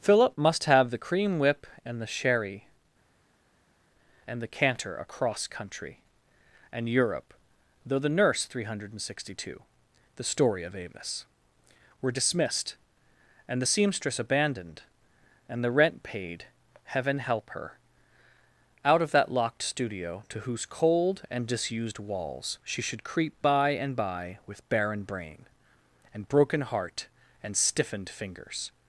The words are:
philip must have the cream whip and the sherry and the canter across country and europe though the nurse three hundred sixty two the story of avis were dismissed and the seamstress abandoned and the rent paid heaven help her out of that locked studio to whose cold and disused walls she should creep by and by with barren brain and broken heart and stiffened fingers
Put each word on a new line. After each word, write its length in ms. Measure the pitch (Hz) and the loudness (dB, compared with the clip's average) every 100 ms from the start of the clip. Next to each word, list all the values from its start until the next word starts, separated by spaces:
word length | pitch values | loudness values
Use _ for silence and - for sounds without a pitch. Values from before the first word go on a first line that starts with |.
philip 340 | - 208 254 | 8 8 6
must 280 | - 151 165 | 6 2 4
have 260 | - 135 123 | 6 6 6
the 80 | 120 | 0
cream 400 | - 180 208 170 | -2 0 2 4
whip 300 | 139 147 - - | 4 2 -8 -16
and 160 | 123 120 | -10 -8
the 60 | 110 | -6
sherry 560 | - 135 120 101 104 _ _ _ _ _ _ _ _ _ _ _ _ _ _ _ _ - | 0 2 2 0 -10 _ _ _ _ _ _ _ _ _ _ _ _ _ _ _ _ -10
and 140 | 120 | -8
the 60 | 113 | -8
canter 480 | - 139 123 101 | 2 2 2 -6
across 520 | 85 - - 123 104 - | -8 -10 -2 -2 -2 -8
country 520 | - 104 - 76 - _ _ _ _ _ _ - | -8 -10 -10 -12 -14 _ _ _ _ _ _ -10
and 160 | - 117 | -6 2
europe 460 | 123 117 71 _ - _ _ _ _ | 4 4 0 _ -20 _ _ _ _
though 140 | 123 135 | -2 0
the 100 | 147 | 2
nurse 360 | 160 196 117 | 4 4 4
three 180 | - 127 | -4 -6
hundred 360 | 110 107 104 107 | -6 -8 -8 -10
sixty 380 | - - - 95 | -10 -10 -12 -10
two 240 | 92 67 - _ _ _ _ | -10 -12 -18 _ _ _ _
the 80 | - | -10
story 400 | 123 - 127 92 | -6 2 2 2
of 120 | 85 | -6
avis 500 | 98 87 - - - - _ _ _ _ _ _ _ | -10 -12 -12 -10 -10 -12 _ _ _ _ _ _ _
were 100 | 131 | -4
dismissed 680 | 123 - 175 135 - - - _ _ _ _ _ _ - | 0 0 2 0 0 -6 -12 _ _ _ _ _ _ -6
and 140 | 127 | -2
the 60 | |
seamstress 560 | 127 - 202 185 147 - | 0 2 2 2 -4 -4
abandoned 600 | 120 135 151 113 85 82 - _ _ _ _ _ - | 0 2 2 -2 -10 -16 -20 _ _ _ _ _ -10
and 160 | 120 | -2
the 80 | 120 | 0
rent 320 | 127 156 - | 4 4 2
paid 400 | - 107 90 85 - _ _ - | -10 -8 -8 -10 -16 _ _ -20
heaven 340 | - 135 131 139 | -4 -2 0 -2
help 320 | 123 113 - | 0 -2 -2
her 220 | - - - _ _ _ _ _ _ _ _ _ _ | -12 -12 -14 _ _ _ _ _ _ _ _ _ _
out 180 | 143 165 | 4 4
of 80 | 165 | 6
that 220 | 147 - | 4 4
locked 320 | 127 117 _ | 0 0 _
studio 580 | - - 120 98 87 87 - | -8 -4 -4 -4 -6 -8 -10
to 120 | 110 | -10
whose 240 | 127 113 | -6 -6
cold 580 | - - 165 170 180 190 - | -8 2 4 4 2 -2 -6
and 160 | 123 | -6
disused 540 | 117 120 - 113 117 104 | -2 -4 -2 -4 -4 -6
walls 600 | 104 98 78 65 - - | -8 -6 -6 -8 -10 -10
she 180 | - - | -8 -6
should 220 | - 120 | -6 -8
creep 300 | - - 160 _ | -4 -2 -2 _
by 280 | 147 143 143 | 2 4 2
and 260 | 139 139 120 | 0 -2 -2
by 420 | 101 90 90 98 - | -2 -4 -8 -12 -14
with 220 | 101 _ | -16 _
barren 340 | 113 104 104 | 0 0 -2
brain 440 | 98 95 80 76 - _ _ _ _ _ _ | -6 -8 -8 -16 -20 _ _ _ _ _ _
and 160 | 107 101 | -12 2
broken 320 | 143 143 151 | 4 6 2
heart 480 | 127 113 87 - - _ _ _ | 0 -2 -4 -8 -12 _ _ _
and 140 | 104 101 | -6 0
stiffened 520 | - - - 104 92 | 0 0 -2 -4 -8
fingers 640 | - 98 87 - - - _ | -10 -10 -10 -12 -10 -10 _